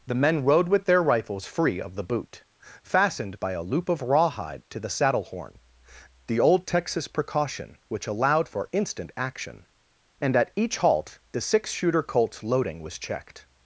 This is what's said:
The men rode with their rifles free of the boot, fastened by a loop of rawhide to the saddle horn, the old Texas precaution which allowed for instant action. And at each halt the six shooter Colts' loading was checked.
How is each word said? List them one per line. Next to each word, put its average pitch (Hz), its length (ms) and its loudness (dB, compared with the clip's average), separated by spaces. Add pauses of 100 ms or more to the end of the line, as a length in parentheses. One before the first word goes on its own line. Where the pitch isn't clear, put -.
The 123 80 -2
men 143 280 2
rode 156 240 6
with 190 180 2
their 180 180 4
rifles 113 420 0
free 123 340 0
of 95 140 -8
the 98 100 -6
boot, 101 400 -4 (380)
fastened 170 580 0
by 95 120 -2
a 87 100 -4
loop 123 260 -2
of 170 140 -2
rawhide 123 720 0
to - 80 -8
the 101 100 -6
saddle 131 360 0
horn, 78 340 -12 (680)
the 117 140 0
old 175 260 4
Texas 175 420 -2
precaution - 680 -4 (100)
which 110 200 -6
allowed 135 420 2
for 98 220 -4
instant 131 440 -4
action. - 520 -8 (520)
And 135 160 2
at 120 200 4
each 226 220 -2
halt 101 420 2 (140)
the 120 80 -2
six - 300 0
shooter 165 300 0
Colts' 117 400 0
loading 107 400 -2
was 78 160 -10
checked. - 480 -10 (200)